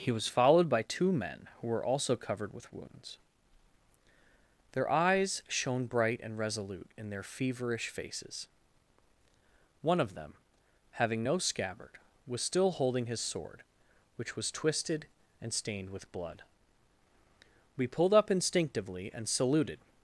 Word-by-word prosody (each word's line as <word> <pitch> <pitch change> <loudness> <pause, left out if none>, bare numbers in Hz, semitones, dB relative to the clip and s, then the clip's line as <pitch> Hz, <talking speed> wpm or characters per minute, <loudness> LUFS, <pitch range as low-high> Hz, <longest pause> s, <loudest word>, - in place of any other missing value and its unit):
He 130 - 0
was 110 -2 0
followed 165 +8 +7
by 115 -6 +3
two 180 - +1
men 170 - -3
who 115 - -7
were 115 -1 -1
also 130 0 +2
covered - - -6
with - - -16
wounds. - - -14 1.5
Their 130 - 0
eyes 190 +3 +4
shone 130 -1 0
bright 120 -1 +1
and 110 0 -9
resolute 105 -4 -5
in 105 -2 -10
their 100 -1 -6
feverish 125 +2 -3
faces. - - -8 1.4
One - - +4
of - - 0
them, - - -13 0.6
having 115 -1 0
no 135 +9 +2
scabbard, 185 - -2 0.3
was 120 -2 -5
still 185 +7 +3
holding 130 -7 0
his 115 -2 -4
sword, - - -5 0.5
which - - -8
was - - 0
twisted 155 0 -1 0.4
and 115 - -8
stained 100 -4 -3
with 95 -1 -12
blood. - - -9 1.3
We 130 - 0
pulled 170 +10 +3
up 215 0 +8
instinctively 115 - 0
and 115 -3 -8
saluted. 135 +7 +2
125 Hz, 140 wpm, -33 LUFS, 110-155 Hz, 1.5 s, up